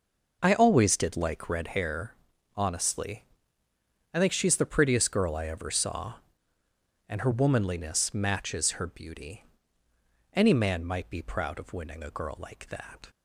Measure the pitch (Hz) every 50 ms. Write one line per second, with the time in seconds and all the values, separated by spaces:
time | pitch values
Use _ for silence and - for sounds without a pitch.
0 | _ _ _ _ _ _ _ _ - 180 208 220 233 233 202 131 107 98 - -
1 | - 82 - 87 85 80 78 - - - 87 82 82 - - 98 87 80 76 80
2 | 101 113 - _ _ _ _ _ _ _ _ 104 101 95 87 85 - - - -
3 | - - 104 - _ _ _ _ _ _ _ _ _ _ _ _ _ _ _ _
4 | _ _ - 165 190 185 - - - 185 - - 151 - - - 151 135 127 117
5 | - - - 107 92 82 76 78 80 80 80 - - 76 - - - 98 - -
6 | - 117 - - _ _ _ _ _ _ _ _ _ _ _ _ _ _ _ _
7 | _ - 107 98 101 131 120 113 135 143 139 117 101 92 90 85 80 78 78 -
8 | - - - 107 98 98 98 95 - - - 85 78 - - - 90 - _ -
9 | 85 82 82 - 73 73 113 - _ _ _ _ _ _ _ _ _ _ _ _
10 | _ _ _ _ _ _ _ 180 220 226 175 120 107 98 90 85 85 85 90 90
11 | - - - 85 - - - 92 82 76 76 - 78 - - 90 80 76 76 80
12 | 78 73 - - 85 76 - - 90 - - _ - - - - - - - -
13 | - - _ _